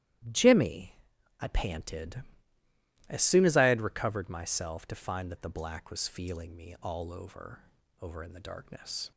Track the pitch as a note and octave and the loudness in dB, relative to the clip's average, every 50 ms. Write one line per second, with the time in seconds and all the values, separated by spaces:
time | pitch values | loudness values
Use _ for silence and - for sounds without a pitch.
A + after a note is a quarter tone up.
0 | _ _ _ _ - A#2 A2+ - - B3 B3+ G3 B2 - D2 - - - - _ | _ _ _ _ -14 -6 -2 8 10 10 10 10 6 2 -2 -10 -14 -16 -20 _
1 | _ _ _ _ _ _ _ _ - - - - - G#2 E2 D#2 - - - D#2+ | _ _ _ _ _ _ _ _ -10 -2 0 0 0 0 -4 -6 -8 -8 -8 -8
2 | D#2+ D#2+ - C3 C#3 - - _ _ _ _ _ _ _ _ _ _ _ _ _ | -8 -8 -10 -12 -14 -14 -20 _ _ _ _ _ _ _ _ _ _ _ _ _
3 | - - D3 C3 - - - F#3 F#3+ F3 D3 D3+ C3 B2+ B2 A2+ G#2+ G2+ - - | -14 -10 0 2 2 6 6 6 6 8 6 6 6 6 6 4 0 -4 -4 -2
4 | - A2+ G#2 G#2 F#2 - F2+ E2+ F2 - - - F#2 E2 D#2+ E2 - - A2 - | -4 -2 -2 -4 -6 -6 -8 -8 -4 -2 -2 -2 -2 -4 -8 -10 -10 -12 -12 -10
5 | - - F#2 F#2 F#2 F2+ E2+ - - F2 E2+ F2+ D#2+ D#2+ D#2+ D#2+ _ - - - | -6 -6 -6 -6 -6 -8 -10 -8 -10 -8 -6 -6 -6 -6 -8 -10 _ -10 -6 -6
6 | - - - - F2+ F2+ F2 E2 E2+ E2+ E2 E2+ E2 E2+ E2+ - - F#2+ E2 E2+ | -6 -6 -6 -8 -6 -6 -6 -8 -8 -12 -14 -16 -16 -16 -16 -10 -8 -6 -6 -6
7 | E2+ E2 F2 F#2 F#2 F#2+ - - - - A#2+ - _ _ _ _ _ _ _ _ | -6 -8 -8 -10 -12 -14 -14 -14 -14 -14 -16 -18 _ _ _ _ _ _ _ _
8 | F#2+ F2 D#2+ E2 E2 F2 F2 F2 F2+ - F2 F2+ - - - - - - - - | -12 -10 -10 -10 -12 -12 -14 -14 -12 -12 -12 -12 -12 -16 -18 -16 -12 -10 -10 -10
9 | - - _ | -10 -10 _